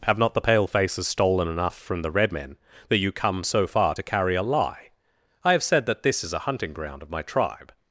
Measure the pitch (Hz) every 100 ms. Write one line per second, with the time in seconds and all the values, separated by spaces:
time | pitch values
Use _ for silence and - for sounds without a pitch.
0 | - 107 113 - - 110 98 101 95 -
1 | - - 95 92 85 82 87 - - 90
2 | 80 87 110 78 69 69 _ - - 110
3 | 95 - 107 92 87 110 95 110 90 78
4 | - 104 92 90 107 147 76 - - _
5 | _ _ _ _ 180 180 - 156 117 110
6 | 139 - 90 82 - 131 85 73 76 71
7 | 76 80 - 139 95 52 - _ _